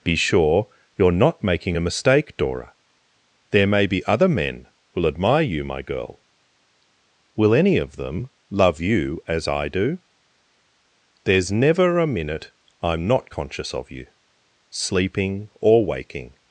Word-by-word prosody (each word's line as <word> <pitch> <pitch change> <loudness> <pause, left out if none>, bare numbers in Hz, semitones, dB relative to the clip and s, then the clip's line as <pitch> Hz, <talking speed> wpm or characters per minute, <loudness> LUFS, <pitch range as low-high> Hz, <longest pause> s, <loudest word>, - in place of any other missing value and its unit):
Be 85 - +1
sure - - +3 0.3
you're 90 - +5
not 85 - +2
making 90 -3 -1
a 85 - -1
mistake, 130 - +2
Dora! 65 -1 -4 0.8
There 100 -1 +5
may 100 0 +3
be 95 -2 -2
other 190 +1 +4
men 65 - -2 0.3
will - - +1
admire - - +2
you, 75 -2 -3
my 70 -1 -8
girl 65 - -9 1.2
will 110 +1 +5
any 180 +7 +5
of - - -4
them 125 - -8 0.2
love 90 -5 +3
you 90 -6 -1
as 80 -2 -3
I 75 0 -2
do? 130 - -2 1.3
There's 95 0 +2
never 165 - +4
a 170 - +3
minute 80 - -5 0.3
I'm 85 0 -2
not - - 0
conscious - - -8
of - - -8
you, 65 0 -14 0.6
sleeping 95 +2 -2
or 110 0 +6
waking. - - -8
95 Hz, 140 wpm, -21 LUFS, 80-115 Hz, 1.3 s, or